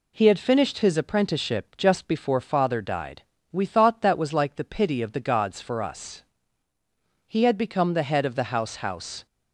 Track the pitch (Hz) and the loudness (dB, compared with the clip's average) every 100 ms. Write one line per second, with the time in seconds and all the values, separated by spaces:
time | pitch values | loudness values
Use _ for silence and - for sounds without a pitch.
0 | _ - 214 202 - 262 269 - 202 160 | _ 4 4 6 2 2 2 2 0 0
1 | 147 208 202 156 - 110 - - 190 185 | -2 -2 0 -2 -2 -4 -6 2 2 2
2 | - 160 - 131 - 147 131 120 101 90 | -2 -4 0 -2 0 0 0 -2 -4 -8
3 | 71 71 _ _ _ 175 196 226 226 226 | -8 -14 _ _ _ -6 0 4 4 4
4 | 202 160 151 151 143 - 147 - 202 131 | 0 0 0 0 -2 -4 -10 -2 -2 0
5 | 113 135 123 117 101 - - 117 95 - | -4 -6 -2 0 -2 -6 -8 -6 -6 -10
6 | - - _ _ _ _ _ _ _ _ | -18 -18 _ _ _ _ _ _ _ _
7 | _ _ _ 220 240 196 - 190 175 170 | _ _ _ 0 2 2 -2 0 0 0
8 | 135 151 135 120 120 120 110 - 104 87 | 0 0 0 -4 -2 -4 -4 -6 -8 -8
9 | - - - _ _ | -12 -16 -18 _ _